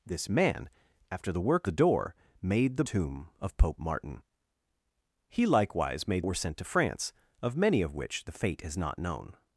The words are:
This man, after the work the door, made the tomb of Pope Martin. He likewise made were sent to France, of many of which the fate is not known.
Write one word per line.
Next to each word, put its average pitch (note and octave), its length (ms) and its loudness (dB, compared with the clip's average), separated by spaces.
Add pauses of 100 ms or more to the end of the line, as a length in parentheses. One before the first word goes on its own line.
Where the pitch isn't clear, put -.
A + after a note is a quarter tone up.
This - 240 -6
man, B2 400 2 (420)
after F#2 200 -4
the F2 100 0
work C#3+ 260 2
the G2 80 0
door, F#2+ 440 2 (260)
made A#2+ 360 2
the D3+ 60 0
tomb D2+ 460 -2 (120)
of - 160 -6
Pope - 220 4
Martin. D2 440 -6 (1040)
He A#3+ 180 0
likewise F2 640 2
made F#2 180 0
were F#2+ 80 0
sent - 240 -4
to F#2 60 -8
France, - 480 0 (300)
of B2 140 -2
many F3+ 260 4
of D2 120 -2
which - 320 -6
the D#2+ 60 -10
fate E2 320 -2
is D#2+ 140 -8
not E2+ 220 -2
known. D2+ 380 -6 (220)